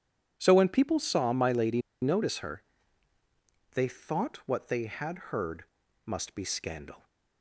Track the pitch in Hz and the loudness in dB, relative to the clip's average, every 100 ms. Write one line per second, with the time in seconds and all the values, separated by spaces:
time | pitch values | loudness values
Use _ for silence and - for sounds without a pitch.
0 | _ _ _ _ - 185 185 262 269 320 | _ _ _ _ 6 8 6 4 2 0
1 | - 170 120 127 123 120 113 117 - _ | 0 0 2 2 2 4 2 0 -4 _
2 | 127 190 220 - 82 76 _ _ _ _ | 0 0 -2 -4 -8 -10 _ _ _ _
3 | _ _ _ _ _ _ _ - 127 - | _ _ _ _ _ _ _ -4 -4 -6
4 | - 156 240 - - 123 - 123 113 - | -6 -4 -4 -8 -4 -4 -2 -4 -4 -8
5 | 151 180 - 123 85 82 - _ _ _ | -8 -8 -6 -4 -4 -8 -16 _ _ _
6 | - 95 - - 95 - - 78 71 - | -8 -6 -6 -8 -6 -6 -8 -10 -14 -18
7 | _ _ _ _ | _ _ _ _